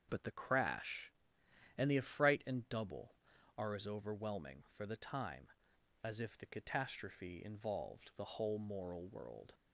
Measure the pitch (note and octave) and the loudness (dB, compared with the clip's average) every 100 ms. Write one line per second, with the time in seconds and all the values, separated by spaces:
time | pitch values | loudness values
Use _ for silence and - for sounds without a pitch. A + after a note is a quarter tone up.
0 | - F#2+ - - - C3 F#2 A1+ - - | -2 -2 -2 -6 2 4 4 0 -4 -8
1 | - _ _ _ - - - - C#3 C#3 | -10 _ _ _ -20 -20 -12 2 6 6
2 | B2+ - D3 C#3+ - B2+ A2+ A2+ G2+ C#2 | 4 8 8 8 2 -2 0 -2 -2 -4
3 | - - - - - - G#2+ G#2 G#2 G#2 | -10 -18 -20 -20 -14 -2 0 0 -2 -2
4 | G#2 G#2 G#2+ G2+ C#2 C#2 - - G#2 A2 | -2 -2 0 0 -4 -10 -16 -8 -4 -4
5 | - C#3 G#2 C2 - - _ _ _ _ | -2 -2 -2 -4 -12 -20 _ _ _ _
6 | A2+ A2 A2+ - - - - D3 C3 - | -4 -2 -4 -4 -8 -6 0 0 0 -4
7 | G2 - F2+ E2+ G#2 G#2 A2 F#2+ A1 - | -8 -8 -8 -6 -8 -4 -2 0 -2 -8
8 | - - G2+ - G#2+ G#2+ G#2 G2+ F2+ F2 | -14 -10 -8 0 2 2 0 -2 -2 -4
9 | F#2 - A#1 A1 G1+ - _ | -6 -8 -8 -10 -12 -20 _